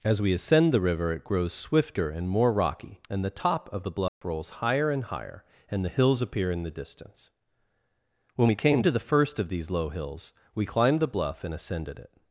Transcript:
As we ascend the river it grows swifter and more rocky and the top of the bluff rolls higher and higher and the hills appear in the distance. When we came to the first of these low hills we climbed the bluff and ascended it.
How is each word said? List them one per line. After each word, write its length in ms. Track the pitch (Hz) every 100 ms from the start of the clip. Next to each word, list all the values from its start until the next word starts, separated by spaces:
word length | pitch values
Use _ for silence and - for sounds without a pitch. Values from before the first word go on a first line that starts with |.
As 160 | 107 104
we 140 | 101
ascend 400 | 90 - 160 165
the 80 | 120
river 320 | 90 82 85
it 100 | 80
grows 300 | - 95 87
swifter 560 | - - 156 - - 78
and 180 | 80 90
more 240 | 101 120
rocky 480 | 104 82 78 - 98 -
and 160 | 98
the 60 | 95
top 420 | - 175 180 -
of 120 | 101
the 80 | 95
bluff 340 | 85 92 _
rolls 360 | 92 80 80 -
higher 280 | 117 135 151
and 140 | 139
higher 420 | 117 69 50 87 _ _ _
and 160 | 101
the 60 | 90
hills 320 | - 131 127
appear 320 | 120 110 92
in 100 | 87
the 80 | 82
distance. 600 | 78 69 - - - - _ _ _ _ _ _ _ _ _ _ -
When 100 |
we 100 | 117
came 280 | 107 151 139
to 80 | 165
the 100 | 117
first 380 | - 147 143 -
of 100 | 87
these 220 | 90 82
low 180 | 90 78
hills 460 | 82 71 76 - _ _
we 120 | - 101
climbed 340 | 120 120 156
the 80 | 151
bluff 360 | 101 76 -
and 100 | 87
ascended 440 | 78 - 85 73 -
it. 180 | - _ _